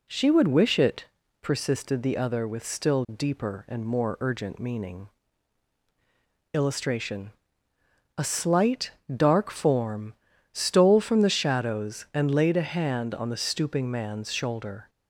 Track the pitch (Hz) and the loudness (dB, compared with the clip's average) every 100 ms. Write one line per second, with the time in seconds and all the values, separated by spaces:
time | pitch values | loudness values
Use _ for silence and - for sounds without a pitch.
0 | _ - 277 330 202 135 226 - 131 - | _ 0 4 6 6 4 4 4 2 0
1 | - _ _ _ - 139 - 135 - 131 | -20 _ _ _ -4 -2 0 -4 -2 -2
2 | 131 - 127 117 113 113 - - 156 135 | 0 -2 -2 -2 -4 -6 -8 -4 0 0
3 | 123 110 143 135 107 98 - 120 110 123 | -2 -4 -4 -2 -6 -6 -8 -6 -2 -2
4 | 113 - 131 117 101 - 120 120 92 90 | -2 -2 -4 -4 -8 -8 -8 -6 -8 -10
5 | 98 _ _ _ _ _ _ _ _ _ | -16 _ _ _ _ _ _ _ _ _
6 | _ _ _ _ _ 156 139 - - 117 | _ _ _ _ _ -2 -2 -2 -4 -4
7 | - 101 101 _ _ _ _ _ _ _ | -6 -8 -10 _ _ _ _ _ _ _
8 | _ - 139 - 170 175 220 254 - _ | _ -8 -6 -4 2 2 2 0 -8 _
9 | - 127 147 170 - - 156 127 113 107 | -10 2 4 4 0 0 2 2 -2 -6
10 | 107 - _ _ _ - - 185 185 214 | -10 -16 _ _ _ -6 2 6 8 6
11 | - 226 202 - 151 127 117 107 107 107 | 6 4 4 2 0 0 -2 -4 -6 -10
12 | - 147 147 143 160 170 156 175 151 123 | -6 0 2 4 2 2 -2 -2 -2 -2
13 | 117 - 117 117 - - 151 139 127 123 | -4 -4 -6 -4 -6 -2 -2 -2 -2 -4
14 | 107 107 107 - 127 117 107 101 - _ | -4 -6 -6 -4 -4 -4 -8 -12 -16 _